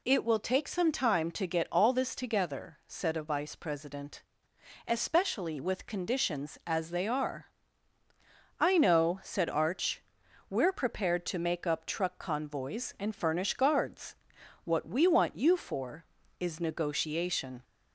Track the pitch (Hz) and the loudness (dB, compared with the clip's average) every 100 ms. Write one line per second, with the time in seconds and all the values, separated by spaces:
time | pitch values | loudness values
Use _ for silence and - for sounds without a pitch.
0 | - 269 233 220 - 262 - - 339 - | 2 2 4 0 2 0 0 0 0 2
1 | 254 185 165 - 185 175 - 170 220 254 | 2 2 0 -2 -2 0 2 4 4 2
2 | 254 - 240 214 170 135 95 156 _ - | -2 -6 -2 -2 0 -4 -8 -16 _ -4
3 | 170 160 156 147 147 - 165 143 143 143 | -2 -2 -2 -4 -4 -8 -6 -6 -6 -8
4 | 143 - _ _ _ _ - - - 233 | -10 -14 _ _ _ _ -20 -18 -4 -4
5 | - 330 392 - 170 151 160 185 - 202 | 2 2 2 -4 -4 -2 -2 -2 -4 -4
6 | 180 254 - 143 143 - - 165 160 175 | -2 0 0 -2 -6 -10 -2 -2 0 -2
7 | 202 262 233 - - _ _ _ _ _ | 0 0 -2 -4 -14 _ _ _ _ _
8 | _ _ _ - _ _ 330 381 214 170 | _ _ _ -20 _ _ 4 6 8 6
9 | 165 185 - - 170 147 156 185 - - | 4 0 -6 -2 0 2 0 0 -4 -6
10 | _ _ _ - _ 202 339 - 247 - | _ _ _ -20 _ 2 2 2 -4 0
11 | 185 175 - 175 175 175 175 160 - - | 0 0 -2 -2 -2 -2 0 -2 -4 -2
12 | 185 _ - 151 151 147 131 208 - - | -4 _ -4 -4 -2 -4 -4 -6 -8 -6
13 | 208 - 165 165 190 - 269 294 135 - | -6 0 0 0 -2 2 2 2 0 -6
14 | - - _ - - - - 165 - 220 | -18 -18 _ -20 -20 -14 0 0 0 2
15 | 359 277 170 - 277 359 - 143 127 165 | 4 4 2 2 2 2 0 -6 -6 -10
16 | _ _ _ _ 175 156 165 156 147 143 | _ _ _ _ -4 -2 -4 0 -2 -2
17 | 156 156 180 - 131 127 _ _ _ | -2 -2 -2 -4 -6 -12 _ _ _